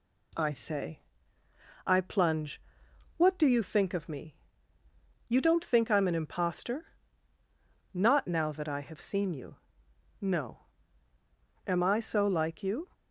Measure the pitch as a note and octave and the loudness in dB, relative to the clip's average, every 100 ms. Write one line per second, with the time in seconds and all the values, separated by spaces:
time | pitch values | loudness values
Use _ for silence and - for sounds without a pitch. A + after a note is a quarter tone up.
0 | _ _ _ - D#3 D3 - D3 D3+ D#3 | _ _ _ -4 -4 -4 -6 -6 -6 -12
1 | _ _ _ _ _ _ - - - F#3 | _ _ _ _ _ _ -20 -12 0 0
2 | F#3 - E3+ D#3 D3+ - - _ - - | 2 2 2 2 -4 -12 -20 _ -20 -20
3 | - - F4+ F#4 C#4+ A#3+ - G#3 F#3+ F3 | -20 2 2 4 2 2 2 0 0 -2
4 | - C#3+ D3+ _ _ _ _ _ _ _ | -6 -10 -10 _ _ _ _ _ _ _
5 | _ _ _ B3 D#4+ E4 - A#3 A3 G3+ | _ _ _ 2 4 2 4 2 4 2
6 | F#3+ E3 D#3 - E3+ - - C#4 - _ | 2 0 -4 -2 -2 -2 -6 -8 -8 _
7 | _ _ _ _ _ _ _ _ _ F3+ | _ _ _ _ _ _ _ _ _ 0
8 | G#3 C#4 - E3 D#3 D3+ D3+ C#3+ C#3+ D#3 | 2 2 2 -2 -2 -4 -6 -6 -8 -12
9 | - G3 G3+ C#3+ F#2 - _ _ _ _ | -6 -2 -2 -4 -10 -16 _ _ _ _
10 | _ _ G3 F3 B2 - _ _ _ _ | _ _ -2 -2 -4 -12 _ _ _ _
11 | _ _ _ _ _ _ - F3+ F3+ G#3+ | _ _ _ _ _ _ -4 0 2 0
12 | - G#3+ G3+ F3 D#3+ - F#3+ A#3 F4+ _ | 0 0 2 0 -2 -2 -4 -4 -8 _
13 | _ | _